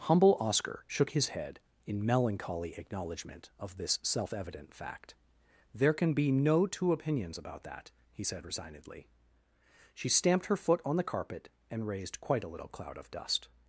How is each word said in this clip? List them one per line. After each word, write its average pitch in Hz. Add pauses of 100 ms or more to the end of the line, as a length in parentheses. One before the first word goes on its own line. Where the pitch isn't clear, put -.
Humble 180
Oscar -
shook -
his -
head 73 (260)
in 101
melancholy 104
acknowledgment 85
of 90
this 90
self -
evident 80
fact. - (640)
"There 135
can 156
be 143
no 151
two 185
opinions 131
about 78
that," - (220)
he 104
said 95
resignedly. 78 (880)
She -
stamped 180
her 202
foot -
on 143
the 180
carpet - (220)
and 113
raised 95
quite 123
a 90
little 82
cloud -
of 69
dust. - (200)